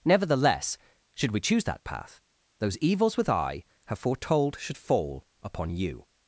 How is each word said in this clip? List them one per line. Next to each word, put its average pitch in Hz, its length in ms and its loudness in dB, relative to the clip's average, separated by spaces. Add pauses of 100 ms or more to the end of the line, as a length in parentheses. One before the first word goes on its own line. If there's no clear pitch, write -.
Nevertheless, 147 720 4 (380)
should 127 160 0
we 104 80 0
choose 220 260 2
that - 200 -6
path, - 360 -12 (380)
those 101 200 -2
evils 202 380 2
with 233 120 0
I 73 360 -2 (220)
have 104 120 -6
foretold 143 640 0
should - 180 -10
fall 73 460 -2 (180)
upon 82 300 -6
you. 85 340 -4 (220)